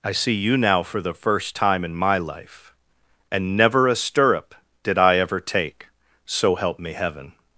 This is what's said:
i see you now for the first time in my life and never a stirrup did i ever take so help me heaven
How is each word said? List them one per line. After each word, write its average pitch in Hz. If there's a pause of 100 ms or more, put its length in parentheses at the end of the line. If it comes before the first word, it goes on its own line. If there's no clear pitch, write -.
i 104
see 117
you 107
now 101
for 92
the 85
first -
time 95
in 82
my 95
life - (560)
and 95
never 117
a 123
stirrup 123 (260)
did 98
i 92
ever 92
take - (380)
so -
help 98
me 82
heaven 76 (240)